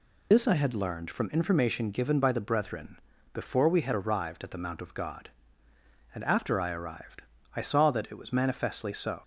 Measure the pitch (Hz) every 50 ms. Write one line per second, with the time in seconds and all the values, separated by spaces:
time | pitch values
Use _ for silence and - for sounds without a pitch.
0 | _ _ _ _ _ _ 202 240 - 247 185 147 147 131 123 104 98 90 85 82
1 | 85 80 - - 113 98 - 160 170 - 190 151 127 120 - - 117 104 98 -
2 | 123 135 151 143 135 131 120 123 101 - 117 110 104 - - 80 73 - - -
3 | - - _ _ - - _ - - - - 127 139 165 180 175 117 131 123 104
4 | 92 110 107 98 87 82 85 - - 87 - 87 87 87 85 - 90 80 - -
5 | 90 78 76 - - - _ _ _ _ _ _ _ - _ _ _ - _ _
6 | - - - 110 - 135 175 226 - - 120 98 90 87 87 85 85 82 82 -
7 | - - - - - _ - _ _ _ - 120 110 - - 147 156 151 123 113
8 | 101 - 110 95 - - 127 127 131 131 127 - - 110 - - - 104 101 -
9 | - 113 90 85 -